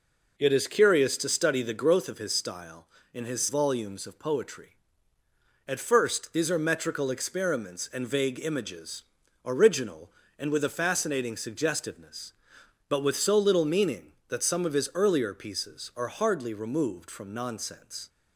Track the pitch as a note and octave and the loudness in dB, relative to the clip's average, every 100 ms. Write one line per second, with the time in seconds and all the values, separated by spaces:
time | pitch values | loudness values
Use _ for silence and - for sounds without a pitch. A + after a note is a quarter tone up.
0 | _ _ _ _ C#3+ C3+ - - G#3 E3 | _ _ _ _ 4 4 2 6 6 8
1 | C3 - C3+ - D#3+ C3 A#2 A2+ C#3 F3+ | 4 0 -2 2 2 2 -2 0 4 4
2 | D3 A2 G#2 - - F2+ E2+ E2 _ _ | 2 -8 -4 -2 -4 -10 -14 -18 _ _
3 | _ B2 A#2 A#2+ - C#3 C#3+ B2+ G#2 G2 | _ -10 -6 -4 -2 2 2 0 -4 -10
4 | G#2 - D3+ C#3+ G2+ - E2+ _ _ _ | -14 -10 -4 -4 -4 -14 -20 _ _ _
5 | _ _ _ _ _ _ - C3 - A#3 | _ _ _ _ _ _ -8 -6 4 4
6 | D3 - - D#3+ D#3+ F3 D#3 D#3+ E3 D3+ | 4 -2 -4 -2 0 0 0 0 -2 -2
7 | C#3 B2 - F3+ F#3 C#3 F#2+ F2+ - C3 | -2 -2 -4 -2 -2 -2 -4 -10 -10 -6
8 | B2 C#3 C3+ B2+ D3+ D3 G2+ F2 D#2+ - | -2 0 0 -2 -4 -4 -6 -12 -12 -14
9 | _ _ _ _ B2 B2+ G#3+ C#3 A2 D#2+ | _ _ _ _ -6 6 6 6 -6 -10
10 | E2+ _ _ _ D3 D3 C#3 - E3+ F3 | -20 _ _ _ -2 0 0 0 -2 0
11 | E3 C#3 A#2+ A2 A#2+ G#2+ D#3 D3 A2 E2+ | -2 -2 -4 -6 -10 -2 -2 -2 -6 -12
12 | D#2+ - - _ _ - - _ _ C#3 | -18 -16 -16 _ _ -20 -20 _ _ 0
13 | C#3 - - G#3+ G3+ F3+ D3+ F3+ F#3+ G2+ | 0 0 4 4 6 4 4 2 2 0
14 | - _ _ B2 - F3 F3 C#3+ C3 F3 | -10 _ _ -4 0 0 2 0 0 2
15 | G#3 D#3+ G#2+ F#2+ A2 F#2+ - - - - | 4 4 0 -6 -8 -8 -10 -12 -14 -8
16 | A#2+ - A3 F3 A#2+ G#2+ A2 D3 C3 F#2 | -8 0 0 0 -4 -6 -4 0 -2 -4
17 | - - G2 A2 B2 A2 - - _ - | -14 -14 -10 -6 -6 -6 -10 -12 _ -16
18 | - _ _ | -16 _ _